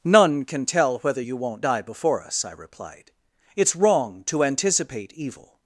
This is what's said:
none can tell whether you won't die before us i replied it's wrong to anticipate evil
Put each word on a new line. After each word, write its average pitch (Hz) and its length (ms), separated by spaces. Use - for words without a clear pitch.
none 170 420
can 139 200
tell 135 340
whether 139 220
you 123 160
won't 120 280
die 123 200
before 113 400
us 76 240
i 95 60
replied 80 600
it's 196 200
wrong 147 500
to 151 180
anticipate 139 720
evil 131 420